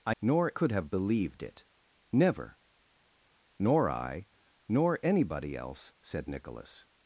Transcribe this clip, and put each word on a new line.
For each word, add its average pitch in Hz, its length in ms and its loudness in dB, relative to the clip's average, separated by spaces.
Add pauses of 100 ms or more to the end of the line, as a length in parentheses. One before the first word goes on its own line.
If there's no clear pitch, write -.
I 113 160 0
nor 156 300 2
could 151 200 0
have 90 180 0
believed 98 520 0
it - 220 -14 (480)
never.' 123 460 2 (1000)
'Nor 117 320 4
I, 65 360 -6 (420)
nor 151 360 2
anybody 80 520 0
else,' 64 460 -12
said 71 260 -6
Nicholas. 65 580 -12 (200)